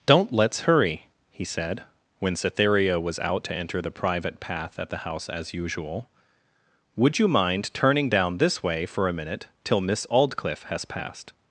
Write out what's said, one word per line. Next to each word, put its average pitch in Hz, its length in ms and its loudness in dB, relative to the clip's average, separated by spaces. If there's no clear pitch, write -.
'Don't - 280 6
let's 110 280 2
hurry,' 117 460 2
he - 140 -10
said, 82 400 -6
when 92 160 0
Cytherea 101 640 2
was 85 200 -4
out 90 260 -2
to - 100 -6
enter 87 260 -4
the 82 100 -6
private 90 480 -4
path 80 400 -8
at 87 100 -6
the 85 80 -6
House 82 320 -8
as 85 240 -8
usual. 87 560 -6
'Would 135 240 4
you 220 80 4
mind 98 460 2
turning 139 360 2
down 90 280 2
this 170 240 0
way 82 240 -2
for 95 220 -2
a 90 60 0
minute 80 340 -8
till 104 180 2
Miss 92 260 -2
Aldclyffe 120 580 0
has - 200 -6
passed? - 480 -12